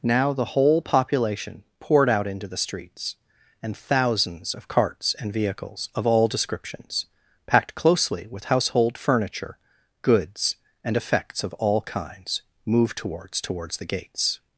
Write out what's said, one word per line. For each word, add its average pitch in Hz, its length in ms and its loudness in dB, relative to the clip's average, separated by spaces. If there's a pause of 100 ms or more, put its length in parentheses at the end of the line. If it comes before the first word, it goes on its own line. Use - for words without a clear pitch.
Now 127 300 2
the 131 220 -4
whole 147 260 4
population 120 800 0 (160)
poured 139 300 4
out 104 160 4
into 98 220 -6
the 92 100 -8
streets, - 600 -10 (440)
and 110 160 -6
thousands 110 760 -2
of - 160 -14
carts - 500 2
and 107 140 -4
vehicles 101 600 -4
of 113 140 -2
all 113 220 6
descriptions, - 800 -6 (400)
packed - 280 2
closely 131 500 0
with 113 200 -14
household 120 520 0
furniture, - 600 -2 (440)
goods, 101 540 2 (300)
and 113 100 -2
effects - 480 -2
of 90 120 -6
all 107 260 2
kinds, - 640 -8 (220)
moved 113 320 2
towards - 440 -8
towards 85 360 -8
the - 80 -10
gates. - 540 -6 (180)